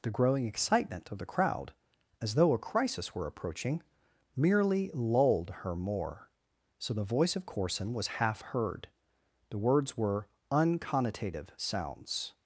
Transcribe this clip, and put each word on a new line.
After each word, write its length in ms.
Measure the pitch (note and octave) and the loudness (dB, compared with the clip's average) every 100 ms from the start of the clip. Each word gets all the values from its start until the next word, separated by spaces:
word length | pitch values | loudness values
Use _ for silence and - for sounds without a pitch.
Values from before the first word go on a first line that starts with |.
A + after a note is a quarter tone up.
The 60 | A2+ | -2
growing 380 | G#2 B2+ C3+ A#2 | 2 2 4 0
excitement 640 | - - A#3 - F2+ - | -2 2 2 2 -8 -8
of 80 | G2 | -10
the 60 | |
crowd, 480 | - - F#3 - C#2 - _ _ _ _ | -4 0 0 0 -6 -14 _ _ _ _
as 140 | A2 | -2
though 180 | A2+ E3+ | 4 6
a 40 | A2+ | 4
crisis 560 | - A3 C4 - - | 2 0 0 -4 -8
were 140 | F#2 D2+ | -4 -6
approaching, 560 | - F2+ E2 A#2 D#3+ - _ _ _ _ | -4 -6 -4 -4 -4 -6 _ _ _ _
merely 540 | - D#3+ G#3 G3+ F#3+ F#3+ | 0 4 4 4 0 -2
lulled 560 | C3+ A#2 A#2 C#3 F#2 E2+ - | -2 2 4 6 4 0 -6
her 140 | F#2+ | -4
more. 560 | F2 F#2 G#2 D2+ - - _ _ _ _ _ | -2 -2 -2 -4 -8 -18 _ _ _ _ _
So 140 | - | -6
the 100 | G#2+ | -4
voice 320 | G2+ A#2+ F3 | 0 2 2
of 100 | F#3+ | 0
Corson 480 | F#3 - F2+ - F#2+ | -6 -4 -4 -2 -4
was 140 | A#2 - | -4 -4
half 340 | - A2+ G#2+ | 0 0 0
heard; 460 | - B2+ G#2+ E2+ - _ _ _ _ _ _ | -4 -2 -2 -4 -14 _ _ _ _ _ _
the 80 | G#2 | -2
words 360 | A2 C#3+ C#3 - | 2 2 2 -2
were 300 | G#2 G2+ G#2 _ _ | 0 -2 -4 _ _
unconnotative 1000 | C#3+ E3 E3+ - C#3 A#2 - G#2 D#2+ E2+ - | 2 4 0 0 0 0 -2 -6 -6 -10 -10
sounds. 760 | - G2+ D2+ C2 - - - _ | -4 -4 -4 -8 -8 -8 -8 _